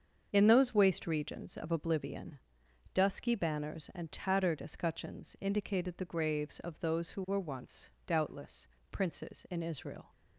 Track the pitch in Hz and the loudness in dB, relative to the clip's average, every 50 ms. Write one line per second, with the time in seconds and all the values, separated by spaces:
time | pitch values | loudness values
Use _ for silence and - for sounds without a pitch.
0 | _ _ _ _ _ _ - 202 202 214 226 247 269 240 - 208 196 190 180 - | _ _ _ _ _ _ 4 6 8 10 10 8 8 6 6 6 6 6 4 2
1 | - 170 160 151 147 - - - - 180 - - - 156 165 160 - 165 160 151 | -2 -2 -2 -2 -2 -4 -6 -8 -8 -8 -8 -8 -2 -2 -2 -2 2 0 0 0
2 | - 151 143 - - - 147 135 _ _ _ _ _ _ _ _ _ - _ - | 0 -4 -6 -6 -8 -10 -12 -14 _ _ _ _ _ _ _ _ _ -4 _ 2
3 | 190 196 - - - 240 233 196 180 160 151 151 147 151 - 160 - - - - | 2 2 2 0 0 0 0 2 2 0 0 -2 -4 -4 -6 -6 -8 -8 -6 -8
4 | 165 160 - - - 190 190 196 190 180 160 143 - 151 - - - 165 - - | -8 -6 -6 -6 -2 0 2 4 4 2 0 0 -4 -8 -6 -2 -2 -2 -2 -4
5 | - - 180 - - - - - - 196 202 208 - - 208 185 175 180 175 - | -8 -8 -8 -8 -8 -8 -8 -4 -2 0 0 0 0 0 -2 -2 -2 -2 -4 -6
6 | 180 - - 165 160 156 156 151 147 143 - - - 165 151 - - 160 160 165 | -6 -4 0 0 0 2 2 0 -2 -4 -6 -8 -8 -8 -6 -2 -2 0 0 0
7 | 170 - - 202 185 190 196 202 185 160 135 127 123 - - - - - _ _ | -2 -2 -4 -6 -4 -2 -2 -2 -2 -2 -6 -6 -8 -10 -12 -12 -12 -14 _ _
8 | _ - 170 160 156 - - 147 139 - - - - _ _ _ _ _ - - | _ 0 2 2 2 0 -4 -10 -10 -8 -8 -10 -10 _ _ _ _ _ -2 -2
9 | 196 170 - - - - - - - - 180 170 165 170 156 - - 151 117 - | -2 -2 -2 -6 -8 -8 -8 -12 -10 -6 -4 -4 -2 -2 -4 -4 -6 -8 -10 -10
10 | - - _ _ _ _ _ | -14 -16 _ _ _ _ _